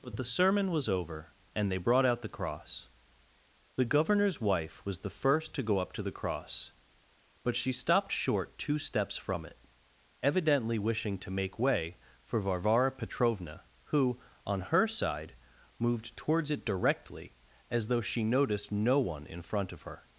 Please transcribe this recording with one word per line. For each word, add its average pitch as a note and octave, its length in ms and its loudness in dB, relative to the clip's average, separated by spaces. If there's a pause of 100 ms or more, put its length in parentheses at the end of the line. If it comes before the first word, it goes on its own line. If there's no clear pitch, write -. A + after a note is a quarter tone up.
But A2+ 140 -8
the B2 80 -2
sermon F#3+ 480 2
was D3 180 0
over, E2 440 -2 (200)
and G2+ 180 0
they F#2 60 0
brought A#2+ 300 4
out A#2+ 160 0
the G#2+ 60 -6
cross. - 600 -6 (840)
The B2+ 100 2
governor's F3+ 560 2
wife F2+ 420 0
was G2 160 -4
the G2 120 -4
first D3+ 440 0
to C3 80 -2
go G#2 140 4
up F2+ 160 -2
to G#2+ 100 -6
the F#2+ 80 -2
cross, - 600 -6 (720)
but B2 120 0
she - 160 -2
stopped F3+ 400 0
short - 460 -2
two D3+ 220 -2
steps - 380 -2
from F2 280 -4
it, - 120 -16 (680)
evidently C#3 560 2
wishing G#2 400 0
to - 120 -8
make F#2+ 280 -2
way G2 380 0 (260)
for - 160 -2
Varvara G#2 520 2
Petrovna, G#2+ 720 -2 (220)
who, B2+ 320 2 (280)
on G2 160 0
her F3+ 260 2
side, D#2+ 480 -4 (420)
moved A#2+ 380 -2
towards D#3 340 -2
it C#3+ 160 -4
directly F#2+ 680 -2 (340)
as A2+ 200 0
though A#2+ 120 2
she A2 220 -2
noticed A2+ 480 2
no A#2 300 4
one D2+ 260 -4
in F2 140 -8
front G2 320 -2
of D#2+ 80 -12
her. D#2 240 -12 (120)